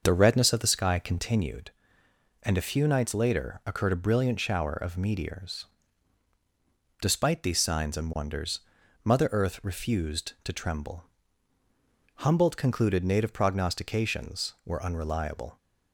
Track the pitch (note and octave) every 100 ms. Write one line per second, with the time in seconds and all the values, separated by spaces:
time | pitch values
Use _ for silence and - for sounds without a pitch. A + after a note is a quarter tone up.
0 | - F2+ G#2 B2+ B2 A2+ - - F#2+ F2
1 | - F2+ - A2+ D2 G#1+ - _ _ _
2 | _ _ _ _ - F#2 - C#3 D3+ C3+
3 | A#2 G#2 A#2+ F2+ B1+ - - - G2+ F2
4 | G2 A#2+ B2+ G#2+ - F#2 D2+ D2+ F2 F2
5 | G2+ G#2 - - F#2 - - _ _ _
6 | _ _ _ _ _ _ _ _ _ _
7 | G2+ - C#3 E3 - E2+ - D#2+ D2+ D2+
8 | D#2+ D#2 D2 C#2+ D#2 - _ _ _ _
9 | G#2+ B2+ D3+ G#2 F#2+ - G2 - - G#2+
10 | D#2 D#2+ - - - - - D#2 C#2+ F2
11 | - _ _ _ _ _ _ _ _ _
12 | _ - C#3+ E3+ F3 - C3+ - A2 F#2
13 | F#2 G2+ A2 - G2 F#2+ F2+ - - A2
14 | A2 - - - - _ - F2 F2+ E2
15 | D#2 D#2+ D2+ - A#1+ - _ _ _